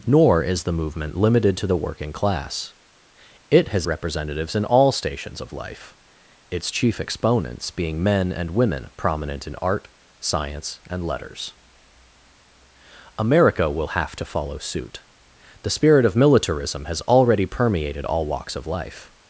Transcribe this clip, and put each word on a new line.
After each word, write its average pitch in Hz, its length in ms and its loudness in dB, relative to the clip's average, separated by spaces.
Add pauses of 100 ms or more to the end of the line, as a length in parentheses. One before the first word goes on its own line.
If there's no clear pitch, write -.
Nor 117 360 6
is 85 200 -2
the 90 80 -2
movement 78 440 -4
limited 107 420 4
to - 100 -4
the 92 80 2
working 76 360 -6
class; 73 640 -4 (760)
it 160 160 6
has 87 200 -2
representatives 78 680 -4
in 107 120 0
all 131 260 4
stations - 480 -8
of 64 140 -12
life, - 420 -14 (540)
its 87 200 -6
chief - 300 0
exponents 98 680 -2
being 80 340 -4
men 98 260 2
and 85 200 -6
women 85 480 -2
prominent 73 500 -4
in 73 140 -10
art, 95 260 -2 (320)
science, 73 720 -6
and 90 120 -6
letters. - 520 -8 (1600)
America 113 520 4
will 76 260 -4
have 80 200 -4
to 85 100 -8
follow 73 320 -6
suit. - 420 -8 (600)
The 101 80 -4
spirit 147 340 6
of 98 100 4
militarism 90 680 2
has 85 160 -6
already 117 460 4
permeated 80 600 -2
all 80 220 -2
walks 73 300 -6
of 69 100 -8
life. - 460 -8 (180)